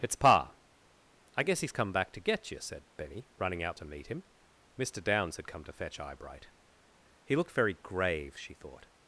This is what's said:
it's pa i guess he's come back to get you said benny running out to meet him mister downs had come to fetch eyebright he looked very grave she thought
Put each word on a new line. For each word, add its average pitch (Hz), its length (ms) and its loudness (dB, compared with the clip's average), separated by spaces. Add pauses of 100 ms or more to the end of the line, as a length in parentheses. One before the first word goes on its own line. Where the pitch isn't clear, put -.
it's - 140 -2
pa 107 380 8 (840)
i 139 60 0
guess 175 160 2
he's 139 120 -4
come 104 200 0
back 92 220 2
to - 60 -12
get - 300 -2
you - 100 -8
said - 260 -10 (120)
benny 85 400 -10
running 92 240 -2
out 85 160 -2
to - 80 -14
meet 73 220 -12
him 151 160 -6 (540)
mister 127 240 -4
downs 101 340 2
had - 140 -12
come 80 160 -10
to - 80 -14
fetch - 260 -8
eyebright 69 520 -12 (760)
he 135 100 0
looked 170 160 0
very 110 220 2
grave 85 680 -2
she - 160 -14
thought - 320 -18 (200)